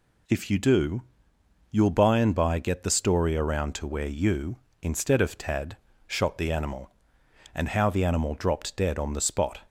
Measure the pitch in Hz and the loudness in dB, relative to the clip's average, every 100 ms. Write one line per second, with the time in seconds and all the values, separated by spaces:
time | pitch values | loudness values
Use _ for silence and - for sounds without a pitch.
0 | _ _ _ 110 - 98 127 117 73 110 | _ _ _ -2 0 0 4 4 2 -4
1 | - _ _ _ _ _ _ 107 104 87 | -10 _ _ _ _ _ _ 2 2 6
2 | 104 113 113 90 82 85 90 87 92 - | 4 6 2 2 2 0 -2 -4 -2 0
3 | 101 87 85 80 76 76 76 - 76 73 | 2 2 2 0 0 -2 -4 -6 -6 -6
4 | 73 71 104 78 76 120 _ _ 85 78 | -6 -2 0 0 -4 -10 _ _ -6 -4
5 | - 135 90 - - 71 76 - _ _ | 0 2 2 -2 -6 -6 -6 -14 _ _
6 | _ - 92 - 82 80 73 65 65 _ | _ -2 -2 -2 -2 -2 -4 -8 -14 _
7 | _ _ _ _ - - 87 107 104 95 | _ _ _ _ -14 -8 -4 0 0 2
8 | 90 82 76 71 92 78 - - 92 73 | 2 2 -2 -2 -2 -2 -6 -2 -2 -2
9 | 73 73 - - 76 - - | -4 -4 -4 -2 -2 -4 -20